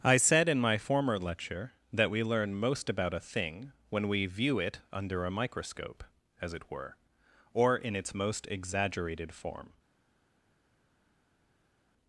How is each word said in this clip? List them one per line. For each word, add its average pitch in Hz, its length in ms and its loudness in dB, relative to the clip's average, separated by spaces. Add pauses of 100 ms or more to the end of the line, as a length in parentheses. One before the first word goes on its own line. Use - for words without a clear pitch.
I 131 140 8
said 160 320 6
in 143 100 4
my 110 200 4
former 135 400 2
lecture 87 540 -6 (200)
that 104 160 4
we 110 140 0
learn 110 320 0
most 120 340 0
about 92 240 0
a 85 60 -4
thing 95 520 -6 (200)
when 104 160 0
we 101 180 2
view 113 320 0
it 90 220 -2 (120)
under 92 340 -4
a 90 60 -2
microscope, - 720 -6 (380)
as 85 140 -6
it - 160 -14
were, 67 240 -10 (580)
or 123 240 4
in 110 180 -4
its 95 200 -4
most 101 340 0
exaggerated 87 840 -2
form. - 420 -12 (2250)